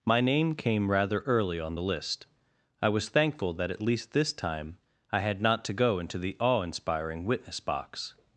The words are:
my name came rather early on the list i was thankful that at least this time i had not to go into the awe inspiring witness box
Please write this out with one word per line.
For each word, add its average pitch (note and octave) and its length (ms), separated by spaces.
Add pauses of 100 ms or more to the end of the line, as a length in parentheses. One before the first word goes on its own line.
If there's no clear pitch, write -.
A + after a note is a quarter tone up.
my A2+ 160
name D3 360
came G#2+ 340
rather G2 360
early G2+ 340
on D#2+ 160
the E2 80
list F2+ 460 (560)
i A2 60
was G#2+ 200
thankful D3 440
that F2+ 180
at - 100
least A#2 300
this D3 200
time D#2+ 460 (340)
i G2+ 100
had G2+ 200
not A2+ 240
to G#2+ 80
go A2 240
into F2 220
the F#2 200
awe A#2+ 220
inspiring E2 640
witness - 340
box - 540 (220)